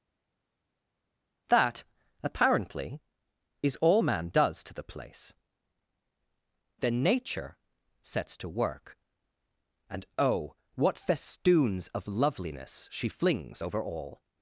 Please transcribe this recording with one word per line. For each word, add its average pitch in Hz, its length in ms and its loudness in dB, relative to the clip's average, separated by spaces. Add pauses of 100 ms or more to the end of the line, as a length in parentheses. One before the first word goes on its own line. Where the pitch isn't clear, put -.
(1500)
That, 139 360 4 (400)
apparently, 147 760 0 (600)
is 143 160 0
all 185 240 4
man 101 300 0
does 107 360 2
to - 80 -10
the - 100 -10
place. - 500 -10 (1500)
Then 120 240 2
Nature 170 540 -2 (440)
sets - 380 -4
to 90 100 -8
work; 90 480 -4 (920)
and, 98 180 -6 (100)
oh, 101 380 0 (200)
what 143 220 0
festoons 147 920 2
of - 180 -6
loveliness 98 840 -4
she - 180 -4
flings 101 560 -2
over 90 220 -2
all! 76 400 -8 (200)